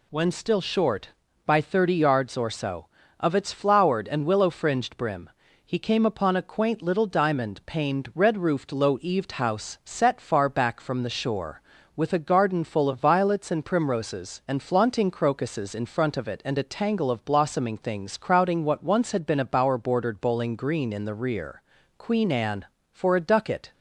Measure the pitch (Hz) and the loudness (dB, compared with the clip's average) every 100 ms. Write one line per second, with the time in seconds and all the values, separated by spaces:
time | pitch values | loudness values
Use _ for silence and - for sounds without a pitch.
0 | _ 147 175 - - 208 - - 156 101 | _ -2 -2 -2 0 0 0 0 0 0
1 | - _ _ _ - 156 147 190 180 180 | -8 _ _ _ 2 2 2 0 2 4
2 | 151 135 127 127 113 - 107 87 - _ | 4 4 0 -4 -4 -4 -8 -8 -12 _
3 | _ _ 170 190 - - 202 208 180 113 | _ _ 0 0 -4 -4 2 4 4 2
4 | 98 151 147 196 185 - 160 131 - - | -2 -4 0 2 2 0 -2 0 -4 -6
5 | 117 92 87 _ _ _ _ 175 - 220 | -6 -6 -12 _ _ _ _ -6 0 2
6 | 220 - 196 185 - - 220 220 170 185 | 2 2 0 0 -2 -2 -2 -2 -2 0
7 | 220 175 151 143 110 98 - 160 143 135 | 0 2 0 0 -4 -8 -8 -4 -2 -4
8 | 127 151 208 214 175 139 - 139 143 135 | -6 2 2 2 0 -2 -4 0 0 0
9 | 170 185 185 - 120 107 - - - - | -2 -4 -4 -2 -2 -2 -10 -16 -16 0
10 | 233 240 - 151 139 139 123 - - 127 | 0 0 0 2 2 2 0 -2 -6 -4
11 | 120 - 135 101 80 - _ - _ - | -4 -4 -4 -4 -6 -12 _ -20 _ -4
12 | 156 180 147 180 202 180 160 160 139 131 | -2 -2 2 4 4 0 -2 0 0 2
13 | 151 180 196 202 - 165 - 180 147 117 | 4 4 4 0 -2 -4 0 0 0 0
14 | 110 98 92 - - 139 - 185 240 233 | -2 -10 -10 -14 -4 -4 0 2 2 2
15 | 190 - 151 135 127 - 101 107 117 - | -2 2 0 0 -4 -6 -8 -6 -4 0
16 | 156 143 110 92 135 139 135 - 208 208 | 0 0 -6 -6 -4 -4 -4 -4 -2 0
17 | 135 117 - 147 151 - 120 110 - 104 | -2 -2 2 2 2 0 -4 -4 -6 -8
18 | 98 - - 180 180 170 151 139 143 214 | -10 -12 2 2 4 0 0 -2 0 0
19 | - 202 156 143 123 131 131 127 127 123 | 0 -4 0 -2 0 2 2 0 0 0
20 | 117 104 123 117 120 113 131 165 120 104 | -2 -2 -2 0 -2 -4 -4 -2 -2 -4
21 | 104 107 127 104 73 - _ _ _ _ | -6 -4 -4 -4 -6 -14 _ _ _ _
22 | - 226 214 127 110 101 - _ _ _ | -2 0 2 0 -2 -4 -10 _ _ _
23 | 185 180 160 220 - 98 - _ | 0 0 2 0 0 -8 -8 _